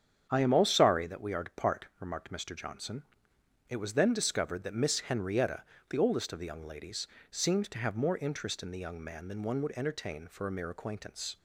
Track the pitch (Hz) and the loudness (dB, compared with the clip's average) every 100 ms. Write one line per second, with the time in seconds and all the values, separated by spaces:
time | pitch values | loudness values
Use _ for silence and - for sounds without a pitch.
0 | _ _ _ 131 131 139 208 - 127 85 | _ _ _ 2 6 6 6 8 8 8
1 | 85 92 104 90 87 - 107 - - _ | 0 -6 -4 -4 -4 0 0 0 -8 _
2 | 90 82 - 90 - 87 76 73 - 117 | -8 -8 -8 -10 -8 -8 -10 -10 -10 -10
3 | - _ _ _ _ _ _ 120 101 117 | -12 _ _ _ _ _ _ -6 0 4
4 | 202 233 - - 82 90 95 107 151 - | 4 4 0 0 0 -2 -4 0 2 0
5 | - 120 92 107 127 - - - _ 131 | 0 -2 2 2 2 -2 -12 -20 _ 2
6 | 226 151 - 85 85 78 78 76 85 - | 2 2 -2 -6 -8 -8 -10 -10 -8 -8
7 | - - - - - 196 202 117 113 104 | -10 -14 -14 -2 2 2 0 -2 -2 0
8 | 147 185 143 147 - - 90 92 85 85 | 0 0 -4 -4 -6 -6 -6 -6 -6 -8
9 | 80 80 90 104 107 131 147 - 143 151 | -10 -10 -8 -4 -2 -2 -2 -2 -4 -4
10 | 101 76 82 - 101 92 85 85 110 107 | -8 -8 -12 -6 -4 -2 -6 -6 -8 -8
11 | - - - - | -10 -10 -10 -8